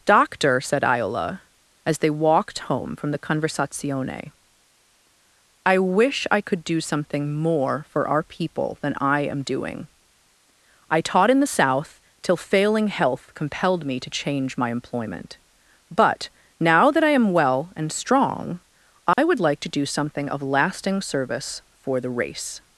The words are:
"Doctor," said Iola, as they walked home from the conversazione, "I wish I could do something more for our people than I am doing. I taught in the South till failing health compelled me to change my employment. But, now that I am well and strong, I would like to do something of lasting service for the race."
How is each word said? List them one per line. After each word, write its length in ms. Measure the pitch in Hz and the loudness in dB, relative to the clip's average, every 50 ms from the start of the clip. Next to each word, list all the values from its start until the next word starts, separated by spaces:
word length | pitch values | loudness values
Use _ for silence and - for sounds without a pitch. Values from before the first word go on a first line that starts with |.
| _ | _
"Doctor," 540 | - 208 233 285 - - - - 143 127 127 | 6 6 6 6 2 0 0 2 2 2 2
said 240 | - - 147 139 - | 0 -2 -2 0 2
Iola, 600 | 127 127 123 113 95 117 104 82 87 190 - _ _ _ _ _ _ _ _ _ | 2 2 0 0 -2 -2 -4 -4 -4 -6 -10 _ _ _ _ _ _ _ _ _
as 140 | 160 156 - | -4 -2 0
they 100 | - 156 | 0 -2
walked 580 | 151 151 160 156 156 180 214 - - - - | 0 2 2 4 4 4 2 -2 -10 -14 -4
home 280 | - 147 120 - - 151 | -4 -4 -4 -4 -8 -8
from 160 | - - 147 | -6 -6 -6
the 80 | 143 147 | -6 -6
conversazione, 1120 | - - 160 156 156 156 - - 143 - - - - 143 135 135 131 - - - - 151 _ _ _ _ _ _ _ _ _ _ _ _ _ _ _ _ _ _ _ _ _ _ _ _ _ _ _ | -4 -4 -2 -2 -2 -4 -2 -4 -4 -4 -6 -8 -6 -6 -4 -4 -6 -6 -8 -10 -14 -16 _ _ _ _ _ _ _ _ _ _ _ _ _ _ _ _ _ _ _ _ _ _ _ _ _ _ _
"I 140 | 190 190 | 2 4
wish 480 | 190 190 185 185 202 233 277 277 - - - | 4 2 2 2 2 2 2 0 -4 0 0
I 100 | - 208 | 0 0
could 220 | - - 208 170 - | 0 -2 -6 -4 -2
do 180 | - 165 160 | -2 -4 -2
something 540 | - - 160 147 147 _ - 143 143 147 147 | -2 -2 -4 -4 -4 _ -4 -4 -4 -4 -4
more 480 | 151 160 165 165 147 131 135 123 139 156 | -2 0 0 0 0 0 0 -2 -4 -6
for 240 | _ _ 151 - | _ _ -2 0
our 160 | - 139 151 - | 2 0 0 -2
people 560 | _ - - 170 - _ 139 139 - - _ | _ -8 -8 -8 -6 _ -4 -4 -4 -6 _
than 140 | - 143 - - | -6 -6 -4 -2
I 220 | 139 139 143 147 | 0 0 0 0
am 220 | 143 - - 143 135 | -2 -4 -4 -6 -6
doing. 460 | - 131 - - 80 - - - - _ _ _ _ _ _ _ _ _ _ _ _ _ _ _ _ _ _ _ _ | -4 -6 -6 -6 -8 -10 -10 -14 -16 _ _ _ _ _ _ _ _ _ _ _ _ _ _ _ _ _ _ _ _
I 120 | 160 165 | -2 0
taught 280 | 160 - - 185 190 226 | 0 2 2 4 4 6
in 100 | 262 269 | 4 4
the 80 | 285 | 2
South 540 | 277 - - 147 135 131 135 160 - - _ _ _ _ _ | 2 2 2 2 2 2 0 -2 -6 -18 _ _ _ _ _
till 160 | - - 180 | 0 0 0
failing 500 | - - - - 196 196 208 214 220 214 | 0 0 0 2 2 4 4 2 2 0
health 460 | 208 - - 175 127 131 - - - _ | -2 0 2 2 2 2 -2 -8 -20 _
compelled 500 | - 156 147 - - - 185 185 175 151 | -8 -6 -6 -4 0 0 0 0 0 -2
me 140 | 139 131 127 | -4 -4 -6
to 100 | - 143 | -6 -8
change 480 | - - - 151 143 139 131 131 - | -8 -6 -4 -2 -2 -2 -2 -4 -2
my 140 | - 123 117 | -2 -2 -2
employment. 680 | 117 123 - - - 120 113 104 90 - - - - _ _ _ _ _ _ _ _ _ _ _ | -2 -6 -6 -6 -8 -6 -6 -6 -8 -10 -12 -16 -20 _ _ _ _ _ _ _ _ _ _ _
But, 380 | 165 - 214 139 - - - - _ _ _ _ _ _ | 2 4 4 4 4 -2 -8 -16 _ _ _ _ _ _
now 300 | 165 165 165 170 214 285 | 4 6 6 8 6 6
that 120 | 294 320 320 | 4 4 4
I 80 | 302 | 4
am 220 | 294 262 226 202 175 | 4 4 4 4 4
well 400 | 170 147 131 131 131 160 180 - | 4 4 4 2 0 -2 -6 -8
and 160 | - 156 156 | -6 -6 -6
strong, 680 | - - - - 254 277 240 147 - - - - 175 180 _ _ _ _ _ _ _ _ _ | -6 -8 0 2 4 4 4 2 -2 -6 -6 -8 -8 -10 _ _ _ _ _ _ _ _ _
I 200 | - 180 - 294 | 0 2 4 4
would 160 | 330 359 233 | 2 2 2
like 180 | 175 151 147 - | 2 0 0 0
to 140 | - 165 - | -4 -6 -4
do 100 | 147 143 | -4 -4
something 440 | - - 156 147 151 _ 147 143 143 | -2 -2 -4 -4 -4 _ -6 -6 -4
of 120 | 143 143 | -6 -6
lasting 600 | 143 135 139 139 147 185 - - - 196 196 196 | -4 0 2 2 2 2 -2 -4 -4 -2 -2 -2
service 600 | - - - 139 131 123 117 127 - - - - _ _ _ | -4 -4 -4 -4 -2 -2 -6 -6 -6 -10 -12 -14 _ _ _
for 220 | _ _ 139 131 127 | _ _ -2 -2 -2
the 120 | 123 127 | -2 -4
race." 500 | 123 120 - 71 - - - - - - _ _ _ | -4 -4 -4 -4 -6 -10 -12 -12 -12 -16 _ _ _